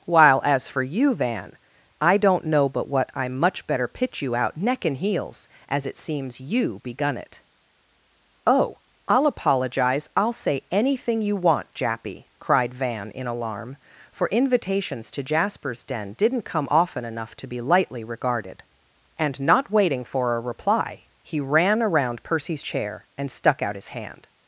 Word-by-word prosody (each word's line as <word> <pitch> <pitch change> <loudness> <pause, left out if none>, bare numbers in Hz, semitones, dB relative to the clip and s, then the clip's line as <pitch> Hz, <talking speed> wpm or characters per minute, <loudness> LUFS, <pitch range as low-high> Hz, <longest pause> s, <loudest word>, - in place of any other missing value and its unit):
While 155 -5 +8
as 140 -3 +3
for 130 - -1
you, 235 - +2
Van, 105 - -4 0.4
I 175 +6 +6
don't 195 -4 +3
know 150 -3 +4
but 135 - -4
what 135 -2 0
I 130 -2 -2
much 135 +9 0
better 125 -1 0
pitch 255 - -4
you 130 -4 -2
out 120 - -1
neck 245 +9 -1
and 155 -6 0
heels, 200 +8 -3 0.2
as 140 0 -1
it - - -6
seems 135 -5 -4
you 230 - -1
begun 145 +4 -3
it." - - -12 1.0
"Oh! - - +3 0.3
I'll 270 +4 +5
apologize; 130 - +1
I'll 230 +3 +3
say 140 - 0
anything 235 +2 +1
you 205 -1 0
want, 175 -5 +1
Jappy," - - -4
cried 125 0 +2
Van 125 -6 -4
in 130 -1 -8
alarm; 120 +1 -6 0.3
for - - -1
invitations 200 - 0
to 140 - -4
Jasper's 150 - -1
den 105 -7 -6
didn't 225 - +1
come 155 -4 -2
often 155 -6 +2
enough 115 -1 -8
to 135 - -8
be 125 -1 -7
lightly 135 -4 +2
regarded; 115 -3 -4 0.6
and 145 -4 -1
not 195 - +4
waiting 185 -12 +2
for 125 -1 -1
a 115 - -3
reply, 120 -1 -2
he 155 - -5
ran 165 +11 +3
around 140 - +1
Percy's 160 -2 -2
chair, 105 - -4
and 140 0 -4
stuck 140 +2 +3
out 100 - -2
his 100 - -7
hand. - - -11
140 Hz, 165 wpm, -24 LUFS, 125-185 Hz, 1.0 s, While